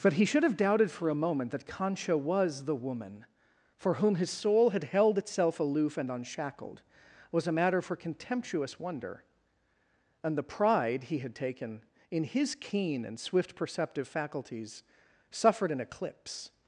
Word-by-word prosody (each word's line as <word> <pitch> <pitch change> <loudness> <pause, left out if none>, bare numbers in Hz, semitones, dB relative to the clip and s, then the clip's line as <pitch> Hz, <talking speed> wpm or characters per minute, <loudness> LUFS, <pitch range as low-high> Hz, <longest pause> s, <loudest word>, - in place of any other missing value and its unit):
But 195 - +6
he 210 - +6
should 300 - +4
have 335 - +4
doubted 210 +1 +5
for 165 +1 -2
a 150 - +1
moment 150 -6 0
that 140 - -6
Concha 190 -2 -1
was 155 -2 0
the 155 - 0
woman 115 -6 -8 0.5
for 180 -3 +1
whom 210 -1 +4
his 180 -1 0
soul 215 +5 +5
had 200 -1 -1
held 210 +2 +5
itself 190 -5 +1
aloof 150 0 +1
and 130 - -2
unshackled 125 +3 -7 0.5
was 170 +1 +1
a - - +2
matter 180 +3 +3
for 180 - -5
contemptuous 165 - -5
wonder, 175 -1 -8 1.0
and 155 -1 -1
the 145 - 0
pride 145 - +2
he 150 +4 -3
had 130 -3 -8
taken 125 -5 -6 0.3
in 165 -2 0
his 275 - 0
keen 185 - -2
and 110 +1 -10
swift 180 +6 0
perceptive 155 -4 -4
faculties 120 -8 -7 0.5
suffered 220 -5 +4
an 145 - -2
eclipse. 120 - -8
165 Hz, 160 wpm, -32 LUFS, 135-195 Hz, 1.0 s, But